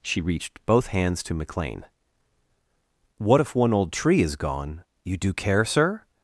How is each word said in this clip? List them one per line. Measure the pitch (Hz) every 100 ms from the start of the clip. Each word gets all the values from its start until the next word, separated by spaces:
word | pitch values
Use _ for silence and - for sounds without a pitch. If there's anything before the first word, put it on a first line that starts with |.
She | - -
reached | 85 82 - -
both | - 117 -
hands | 95 90 87
to | -
McLean. | 82 78 - 73 50 - _ _ _ _ _ _ _ _ _ _ _ _ _
"What | 104 139
if | 147
one | 123 120
old | 104 90
tree | - 151 180
is | 82 71
gone? | 78 69 71 82 - _
You | - 92
do | 98
care, | 90 104 98 113
sir? | - 165 214 _ _